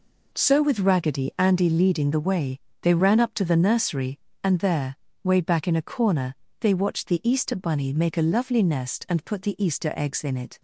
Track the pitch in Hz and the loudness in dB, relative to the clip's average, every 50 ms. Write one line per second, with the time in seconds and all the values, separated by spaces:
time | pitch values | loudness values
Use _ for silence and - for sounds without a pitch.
0 | _ _ _ _ _ _ _ - - - 269 302 294 294 240 208 185 196 185 180 | _ _ _ _ _ _ _ -4 2 2 4 4 4 2 0 2 2 2 2 2
1 | - 156 135 139 131 131 _ - 185 190 185 170 180 170 160 165 185 190 165 151 | 0 0 -2 -2 -4 -4 _ 0 2 2 4 4 2 2 2 2 2 2 2 0
2 | 143 143 147 156 151 185 190 175 143 131 131 - - - - _ - 175 175 165 | 0 0 0 0 -2 0 -2 -2 -2 -4 -6 -8 -12 -20 -20 _ 0 0 2 4
3 | 185 196 214 220 240 - _ - 196 165 170 165 175 196 233 233 - - - 139 | 4 4 4 4 2 0 _ -4 0 2 2 2 4 2 2 0 -2 -4 -4 -4
4 | 131 127 139 _ - - - _ - 196 185 165 196 190 175 147 135 131 135 _ | -4 -4 -6 _ -18 -20 -16 _ 0 0 0 2 0 0 0 0 -2 -4 -8 _
5 | _ - _ _ _ 185 185 185 180 - 175 160 - 180 165 165 - - - - | _ -20 _ _ _ 0 0 0 2 2 0 0 2 0 -2 -2 -2 -6 -4 -2
6 | 233 214 170 139 127 127 139 _ - - _ _ - 208 196 175 196 - - - | 0 0 0 0 -2 -4 -6 _ -20 -20 _ _ 0 0 0 2 0 -2 -4 -6
7 | - - 180 165 - 233 254 262 - - - 190 - 170 156 143 135 135 135 156 | -4 -2 -2 0 0 -2 -2 -2 -2 -6 -6 -4 -2 -2 -2 -2 -2 -2 0 0
8 | 170 165 - 170 156 160 180 233 254 - 247 233 202 170 151 131 127 127 - - | 0 0 0 0 0 2 0 0 -2 0 0 2 2 2 0 -2 -4 -6 -8 -10
9 | - - 175 160 _ - 214 190 - 208 - - 202 170 - - - 151 - - | -6 -4 -4 -4 _ -4 -8 -4 -4 -6 -2 0 -2 -2 -2 -2 -4 -4 -4 -2
10 | 147 143 139 - - 143 131 127 127 - - - | -4 -4 -4 -6 -4 -4 -4 -4 -6 -10 -12 -20